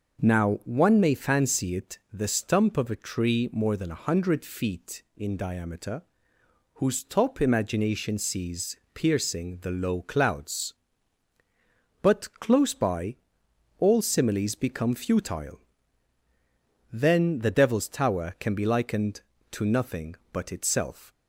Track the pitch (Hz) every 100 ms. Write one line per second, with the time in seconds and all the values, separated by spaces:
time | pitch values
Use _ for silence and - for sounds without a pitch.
0 | _ - 110 113 104 104 - 120 185 220
1 | 165 135 - 139 135 - 92 90 - -
2 | _ 98 104 - - 180 214 151 117 107
3 | - - 117 117 120 110 107 104 92 82
4 | - 180 185 156 - - 117 90 - -
5 | _ - 104 98 95 90 87 80 - 127
6 | _ _ _ _ _ _ _ - 131 127
7 | - - 269 - 139 117 104 110 107 107
8 | - 104 - 95 90 85 - - _ -
9 | 160 151 - 85 90 90 90 90 92 90
10 | - 139 131 73 73 - - _ _ _
11 | _ _ _ _ _ _ _ _ _ _
12 | - - - _ - 262 277 - 98 87
13 | 92 - _ _ _ _ _ _ 180 233
14 | - - 120 101 104 - 131 - 117 120
15 | - 226 - 82 71 - _ _ _ _
16 | _ _ _ _ _ _ _ _ _ 113
17 | 147 175 170 147 110 101 135 110 - -
18 | 135 92 82 - 117 101 104 120 120 107
19 | 104 - _ _ _ - 104 120 123 85
20 | 80 82 _ 90 - 90 - 127 78 -
21 | - _